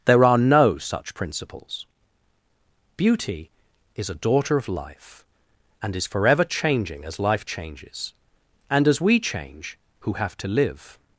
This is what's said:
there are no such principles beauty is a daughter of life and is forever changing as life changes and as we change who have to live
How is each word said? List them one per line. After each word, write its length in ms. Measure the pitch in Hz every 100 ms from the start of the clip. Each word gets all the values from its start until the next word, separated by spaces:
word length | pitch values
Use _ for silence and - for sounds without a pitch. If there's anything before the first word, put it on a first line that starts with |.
there 180 | - 123
are 140 | 127 120
no 400 | 127 147 123 76
such 360 | - - -
principles 720 | - 87 - - - - - - _ _ _ _ _ _ _ _ _ _ -
beauty 540 | 202 233 - 82 80 _ _ _ _
is 140 | - 101
a 60 |
daughter 420 | 82 113 135 139 147
of 120 | -
life 540 | 87 71 73 - - _ _ _ _ _ _
and 140 | 104
is 120 | 92 -
forever 360 | 101 107 147
changing 600 | 175 - 156 131 90 71
as 160 | 73 -
life 260 | 101 110
changes 680 | - - 80 73 - - - _ _ _ _ _ _
and 180 | 139 147
as 140 | 143
we 180 | 180 233
change 580 | - 90 69 73 - - _ _
who 140 | -
have 240 | 98 101 -
to 100 | 98
live 520 | 113 120 71 - - _